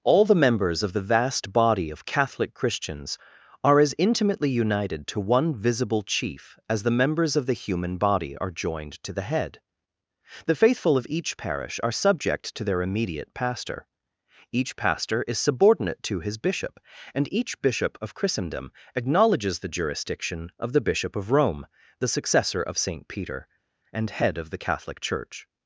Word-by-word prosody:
All 210 Hz, -, +7 dB
the 215 Hz, -1 st, +7 dB
members 110 Hz, -, +4 dB
of 100 Hz, -4 st, -2 dB
the 100 Hz, -2 st, -3 dB
vast 115 Hz, -3 st, +2 dB
body 110 Hz, -9 st, +3 dB
of 75 Hz, -, -14 dB
Catholic -, -, 0 dB
Christians 70 Hz, -2 st, -3 dB, 0.4 s
are 145 Hz, 0 st, +8 dB
as 145 Hz, -2 st, +5 dB
intimately 200 Hz, -6 st, +3 dB
united 105 Hz, -, -1 dB
to -, -, -4 dB
one 125 Hz, +10 st, +3 dB
visible 115 Hz, -1 st, 0 dB
Chief 100 Hz, -8 st, -4 dB
as 110 Hz, -1 st, 0 dB
the 120 Hz, -, +1 dB
members 145 Hz, +6 st, +2 dB
of 150 Hz, -4 st, +2 dB
the 130 Hz, -, +1 dB
human 90 Hz, -6 st, -4 dB
body 95 Hz, -8 st, +1 dB
are 90 Hz, -, -4 dB
joined 80 Hz, -4 st, -6 dB
to -, -, -7 dB
the -, -, -3 dB
head. -, -, -3 dB, 0.9 s
The 165 Hz, -, +4 dB
faithful 225 Hz, -, +5 dB
of 125 Hz, -, -2 dB
each 160 Hz, +1 st, -3 dB
Parish -, -, -5 dB
are 115 Hz, -, +1 dB
subject 190 Hz, -, +1 dB
to 110 Hz, -, -5 dB
their 95 Hz, -4 st, 0 dB
immediate 95 Hz, -4 st, -3 dB
Pastor. 125 Hz, -3 st, -5 dB, 0.7 s
Each 130 Hz, +4 st, -1 dB
Pastor 110 Hz, +2 st, 0 dB
is 120 Hz, -1 st, -2 dB
subordinate 195 Hz, -, +4 dB
to 95 Hz, -5 st, -3 dB
his 105 Hz, +6 st, -5 dB
Bishop, 180 Hz, -, -3 dB, 0.3 s
and 140 Hz, +1 st, 0 dB
each 230 Hz, +5 st, -3 dB
Bishop -, -, 0 dB
of -, -, -9 dB
Christendom 90 Hz, -, -3 dB, 0.2 s
acknowledges 135 Hz, -, +3 dB
the -, -, -7 dB
jurisdiction 85 Hz, -1 st, -4 dB
of 115 Hz, -, -5 dB
the 150 Hz, +2 st, +4 dB
Bishop -, -, -1 dB
of 105 Hz, +5 st, -3 dB
Rome, 115 Hz, -, +3 dB, 0.3 s
the -, -, 0 dB
successor -, -, +2 dB
of -, -, -6 dB
Saint -, -, -2 dB
Peter, -, -, -8 dB, 0.4 s
and 110 Hz, -1 st, -3 dB
Head 85 Hz, -, 0 dB
of 80 Hz, -1 st, -8 dB
the -, -, -7 dB
Catholic -, -, -4 dB
Church. -, -, -5 dB
115 Hz, 170 wpm, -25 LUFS, 95-145 Hz, 0.9 s, are